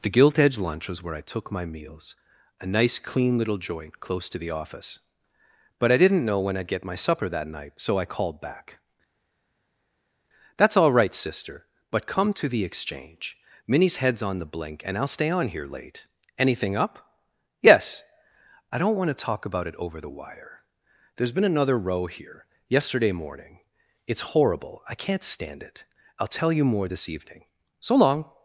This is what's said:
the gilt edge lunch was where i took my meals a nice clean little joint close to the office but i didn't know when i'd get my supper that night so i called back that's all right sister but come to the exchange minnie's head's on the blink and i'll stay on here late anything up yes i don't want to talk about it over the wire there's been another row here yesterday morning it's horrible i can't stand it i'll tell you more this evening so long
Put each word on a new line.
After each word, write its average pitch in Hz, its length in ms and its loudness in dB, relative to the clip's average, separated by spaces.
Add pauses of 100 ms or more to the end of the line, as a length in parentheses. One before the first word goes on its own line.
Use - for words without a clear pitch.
the 107 60 -2
gilt 135 300 6
edge 143 180 4
lunch 85 320 -4
was 85 140 -8
where 85 100 -6
i 76 80 -8
took - 300 -8
my 92 120 -4
meals 78 520 -10 (440)
a - 60 -14
nice 110 320 2
clean 127 400 0
little 107 220 -2
joint 82 400 -10
close 92 300 -6
to 90 100 -8
the 82 100 -6
office - 480 -8 (800)
but 120 140 4
i 127 60 6
didn't 180 280 4
know 104 140 2
when 95 180 0
i'd 90 120 -6
get 92 140 -2
my 92 120 -6
supper 110 340 0
that 80 180 -4
night 78 280 -12
so 98 240 0
i 90 60 0
called 87 360 -6
back - 380 -14 (1800)
that's 208 220 4
all 160 120 6
right 117 240 4
sister - 520 -8 (240)
but 113 160 -2
come 202 260 0
to 151 160 -4
the 117 160 0
exchange - 720 -10 (300)
minnie's 170 320 4
head's 127 240 0
on 98 160 -2
the 80 140 -8
blink 78 340 -8
and 98 100 -4
i'll 127 180 -2
stay 156 160 -2
on 170 200 -2
here 78 160 -8
late 67 400 -14 (320)
anything 117 400 0
up - 420 -6 (400)
yes - 440 6 (680)
i 123 60 -2
don't 202 180 2
want 185 140 0
to - 140 -6
talk 107 200 -2
about 90 240 -4
it 80 80 -10
over 82 240 -8
the 71 160 -12
wire - 460 -18 (560)
there's 120 140 0
been 185 180 2
another 139 280 2
row 90 280 -2
here - 400 -16 (240)
yesterday 120 420 2
morning 78 480 -10 (460)
it's - 260 -6
horrible 101 560 2
i 117 60 -10
can't - 400 -4
stand 73 280 -10
it - 220 -18 (340)
i'll - 160 -4
tell 165 200 0
you 151 100 4
more 104 240 2
this 90 220 -4
evening - 380 -12 (340)
so - 160 0
long 151 340 6 (160)